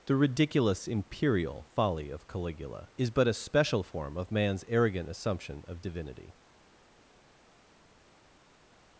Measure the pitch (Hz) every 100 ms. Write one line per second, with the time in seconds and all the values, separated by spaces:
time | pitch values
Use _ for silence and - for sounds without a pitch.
0 | - 139 143 127 151 147 113 92 - 110
1 | - - 151 104 76 62 - - 107 80
2 | 71 73 - 95 87 76 69 50 - -
3 | 127 123 120 107 - 147 151 113 90 85
4 | 71 80 92 107 101 95 - 117 117 92
5 | 80 82 113 90 - 73 - 87 92 85
6 | 76 64 50 - _ _ _ _ _ _
7 | _ - _ _ _ _ _ _ - _
8 | _ _ _ _ _ _ _ - -